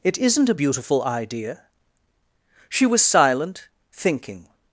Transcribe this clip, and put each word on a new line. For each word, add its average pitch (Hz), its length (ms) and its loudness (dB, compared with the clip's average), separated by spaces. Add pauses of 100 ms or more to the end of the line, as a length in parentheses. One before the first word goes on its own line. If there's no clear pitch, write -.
It 220 140 -2
isn't 254 320 2
a 220 60 2
beautiful 139 500 0
idea!" 117 600 -8 (1040)
She - 180 2
was 226 160 2
silent, 151 640 2 (220)
thinking. 107 580 -6 (240)